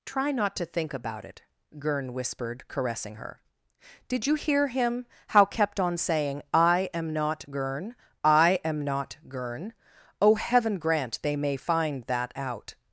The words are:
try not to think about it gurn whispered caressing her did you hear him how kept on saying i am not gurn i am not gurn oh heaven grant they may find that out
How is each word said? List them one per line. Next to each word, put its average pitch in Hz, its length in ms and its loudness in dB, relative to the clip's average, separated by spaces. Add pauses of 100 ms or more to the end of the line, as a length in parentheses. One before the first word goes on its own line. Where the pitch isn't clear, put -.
try 277 260 -2
not 226 240 -2
to 175 100 -4
think 160 280 -4
about 117 320 -6
it - 180 -18 (340)
gurn 139 360 -2
whispered 123 540 -6
caressing 117 480 -4
her - 260 -12 (680)
did 247 200 -2
you 294 80 4
hear 285 320 2
him 240 380 -2 (240)
how 202 160 8
kept - 340 0
on 175 180 0
saying 147 460 -2 (100)
i 175 400 4
am 165 200 -4
not 151 360 -2
gurn 139 460 -4 (280)
i 160 420 6
am 151 180 -2
not 139 340 -4 (120)
gurn 127 440 -8 (480)
oh 214 140 6
heaven 214 440 0
grant 156 440 -2
they 147 140 0
may 143 200 0
find 151 500 -2
that 123 320 -2
out 131 380 -8 (180)